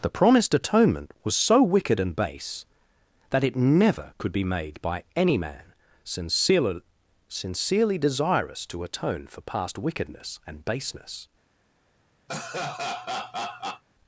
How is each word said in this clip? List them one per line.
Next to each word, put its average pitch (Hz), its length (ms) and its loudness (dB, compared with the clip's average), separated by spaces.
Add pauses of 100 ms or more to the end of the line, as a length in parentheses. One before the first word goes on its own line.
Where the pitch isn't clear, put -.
The 87 80 -2
promised 226 460 6
atonement 139 580 2 (100)
was 107 120 -2
so 240 260 4
wicked 180 380 2
and 92 160 -2
base - 500 -6 (640)
that 135 140 2
it 135 120 0
never 135 640 4
could 98 140 -4
be 98 120 0
made 85 380 -4
by 87 220 -4 (120)
any 175 220 2
man 76 380 -8 (280)
sincerely 92 760 0 (480)
sincerely 196 680 -2
desirous 143 680 0
to 87 180 -8
atone 85 440 -6
for - 140 -18
past - 360 -6
wickedness - 720 -8
and 78 180 -14
baseness. - 640 -8 (2750)